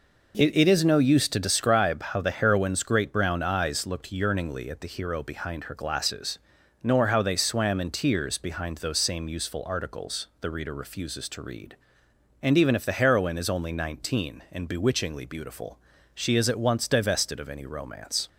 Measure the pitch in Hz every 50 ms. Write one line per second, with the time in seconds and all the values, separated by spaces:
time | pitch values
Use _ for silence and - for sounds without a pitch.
0 | _ _ _ _ _ _ - - 143 156 - 160 156 175 196 165 160 165 156 151
1 | 135 127 151 143 - - - 107 90 98 - - - 117 113 113 104 87 80 76
2 | - - - 101 90 - - - - 110 104 98 95 95 95 92 - - 113 110
3 | 101 - - 107 101 90 87 87 80 87 98 92 87 78 73 - - 95 90 87
4 | - - 98 92 98 104 101 95 85 78 69 65 60 64 - - - 85 - -
5 | 92 87 85 78 71 76 71 - - 87 85 78 - - - - - 76 76 71
6 | - - - - - - - - _ _ _ _ _ _ _ _ - 113 127 127
7 | 120 107 113 110 101 98 92 90 - - - 117 110 104 98 95 90 87 - -
8 | - 147 113 87 73 67 - - - 90 82 - 87 85 80 - - 80 76 -
9 | - - 90 85 82 80 80 85 - - - 78 - - 92 90 - - - -
10 | 50 50 - - - _ _ _ - 85 80 80 76 78 71 71 69 - - 98
11 | 87 73 - - - - - - - - 62 55 50 - - _ _ _ _ _
12 | _ _ _ _ _ _ _ _ - 131 139 170 165 139 120 107 - - 90 -
13 | 123 131 127 104 92 87 82 85 90 - 92 90 82 82 82 82 80 80 78 -
14 | - - 135 113 85 69 57 - - _ - 87 90 80 92 85 95 127 127 -
15 | - 82 78 71 64 64 - 80 73 60 - - 57 57 - _ _ _ _ _
16 | _ _ _ - - - 120 117 113 120 117 113 117 123 117 113 - - - 117
17 | 104 104 90 - - - 73 71 73 69 71 71 69 65 73 73 67 64 53 50
18 | - - - - - - _